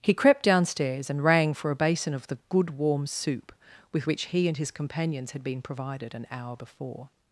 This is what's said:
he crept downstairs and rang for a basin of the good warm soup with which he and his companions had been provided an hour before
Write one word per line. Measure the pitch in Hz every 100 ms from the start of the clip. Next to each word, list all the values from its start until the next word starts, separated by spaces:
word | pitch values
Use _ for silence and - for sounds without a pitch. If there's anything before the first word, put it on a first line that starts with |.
he | -
crept | 190 269 269
downstairs | 202 185 175 - 139 135 135
and | 143
rang | 151 165 156
for | 147 151
a |
basin | 139 156 170 -
of | 139
the | - 131 _
good | 185 170
warm | 139 151 143
soup | 143 - - 123 - _ _ - _
with | 160 147
which | 151 -
he | 180 175
and | 156
his | 151
companions | - 147 156 165 143 127
had | 143
been | 131 127
provided | - 135 135 135 117
an | 117 117
hour | 127 123
before | 120 120 _ 135 120 131 _ _